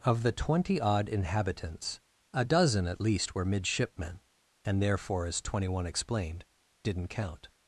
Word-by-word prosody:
Of 115 -2 +3
the 120 - +5
twenty 180 - +1
odd 105 0 +3
inhabitants, 95 -4 -2 0.3
a 125 - +3
dozen 125 - +5
at 90 +2 -5
least 100 -3 +1
were 95 - 0
Midshipmen, 90 -2 -1 0.4
and 100 -1 +1
therefore, 95 -2 +1
as 85 0 -1
Twenty 95 0 -2
One 90 -1 -2
explained, 85 0 -3 0.4
'didn't 90 -3 -3
count. 105 -8 -6
100 Hz, 150 wpm, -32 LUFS, 90-110 Hz, 0.4 s, the